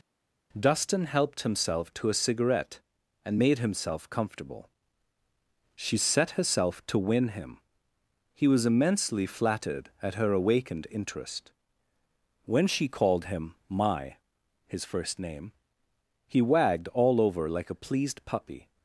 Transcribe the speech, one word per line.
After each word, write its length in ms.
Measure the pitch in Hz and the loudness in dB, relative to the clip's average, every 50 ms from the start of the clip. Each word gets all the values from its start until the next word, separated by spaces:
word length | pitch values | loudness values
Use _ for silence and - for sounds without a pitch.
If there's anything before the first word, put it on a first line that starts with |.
| _ _ _ _ _ _ _ _ _ _ _ 107 | _ _ _ _ _ _ _ _ _ _ _ 2
Dustin 460 | 101 135 151 - - - 202 190 175 | 2 2 2 2 0 -2 -2 -2 -2
helped 380 | - - 143 143 143 - - | 0 2 0 0 0 -2 -4
himself 520 | - 117 107 - - - - 82 85 - _ | -2 -2 0 0 0 0 0 -2 -2 -6 _
to 140 | - - 110 | -2 -2 0
a 60 | 101 | 0
cigarette 680 | - - - 117 113 120 123 127 92 69 _ - - _ _ _ _ _ _ _ _ _ | 0 0 -2 0 0 2 2 2 0 -2 _ -12 -20 _ _ _ _ _ _ _ _ _
and 160 | 101 104 107 | -2 2 4
made 180 | 123 139 147 | 4 4 4
himself 500 | 120 120 110 92 - - - 80 80 - _ | 2 0 -2 -2 -4 -4 -6 -6 -6 -8 _
comfortable. 600 | - 120 110 98 - - 76 67 64 53 - _ _ _ _ _ _ _ _ _ _ _ _ _ _ _ _ _ _ _ _ _ _ | -4 -4 -4 -4 -6 -12 -12 -12 -12 -16 -16 _ _ _ _ _ _ _ _ _ _ _ _ _ _ _ _ _ _ _ _ _ _
She 220 | - - - - | -10 -6 -2 -2
set 340 | 107 - - - 151 156 - | 0 0 2 2 2 2 2
herself 540 | - - 175 - - - 90 90 - - _ | -2 -4 -2 0 0 0 0 0 -2 -6 _
to 140 | - - 110 | -2 -2 0
win 300 | 92 98 113 123 127 113 | 2 2 2 2 2 0
him. 300 | 98 101 78 64 58 - _ _ _ _ _ _ _ _ _ _ _ _ _ _ | -4 -8 -10 -12 -16 -20 _ _ _ _ _ _ _ _ _ _ _ _ _ _
He 160 | _ _ 147 | _ _ 4
was 180 | 139 135 123 113 | 4 6 6 4
immensely 600 | 120 113 120 139 175 202 196 - - 117 104 95 | 4 4 6 4 4 2 0 -2 -2 -2 -2 -2
flattered 640 | - - - 117 110 107 107 - 90 71 69 - - _ _ - | -2 -2 0 0 0 0 0 -4 -6 -6 -6 -8 -14 _ _ -6
at 120 | 98 92 | -6 -2
her 160 | 104 113 104 | 0 0 2
awakened 540 | 101 95 90 104 117 127 127 - 90 80 - - | 2 2 4 4 2 2 0 -2 -8 -8 -8 -8
interest. 600 | - 107 98 - - - 62 - - - _ - _ _ _ _ _ _ _ _ _ _ _ _ _ _ _ _ _ _ _ | -8 -8 -8 -6 -8 -10 -12 -10 -14 -14 _ -18 _ _ _ _ _ _ _ _ _ _ _ _ _ _ _ _ _ _ _
When 240 | - 110 135 185 | 0 2 2 2
she 200 | 190 - - 160 | 2 0 -2 -4
called 380 | 131 - - 110 95 92 87 87 | -4 0 2 2 4 4 2 0
him 300 | 95 101 82 80 80 - _ _ | -6 -6 -6 -8 -10 -12 _ _
my 500 | _ 98 95 104 107 92 73 67 67 - _ _ _ _ _ _ _ _ _ _ | _ -2 0 0 0 0 -2 -6 -10 -14 _ _ _ _ _ _ _ _ _ _
his 160 | _ - 90 - | _ -10 -10 -8
first 360 | - - 92 82 - - - | -6 -6 -6 -4 -6 -8 -8
name, 320 | 92 85 78 71 80 110 _ _ _ _ _ _ _ _ _ _ _ _ _ _ _ | -8 -8 -8 -10 -14 -16 _ _ _ _ _ _ _ _ _ _ _ _ _ _ _
he 140 | _ - 131 | _ 2 2
wagged 460 | 117 117 151 165 151 104 87 82 - - | 4 4 4 4 4 2 2 0 -4 -4
all 320 | - 123 120 127 127 113 | 0 4 4 4 6 4
over 260 | 110 104 87 87 80 | 4 4 2 0 -2
like 220 | 78 82 87 90 - | -2 -2 -4 -4 -6
a 60 | 90 | -10
pleased 480 | _ - - 139 135 139 139 - - _ | _ -6 -4 -4 -2 -2 -4 -6 -12 _
puppy. 420 | - - 110 _ - 76 62 - _ _ _ | -6 -6 -6 _ -10 -16 -16 -18 _ _ _